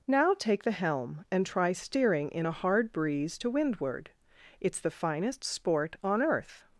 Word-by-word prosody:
"Now 285 +8 +6
take 215 - 0
the 235 - +2
helm 155 - -3
and 185 0 +2
try 180 -2 +1
steering 185 - +1
in 165 0 -2
a 165 - -1
hard 205 +7 +2
breeze 155 0 -1
to 240 - -2
windward. 240 - -2 0.5
It's 190 - -1
the 165 - -1
finest 175 - -3
sport 160 -3 -1
on 205 +5 +2
earth." 310 +1 -1
185 Hz, 170 wpm, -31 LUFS, 160-235 Hz, 0.5 s, Now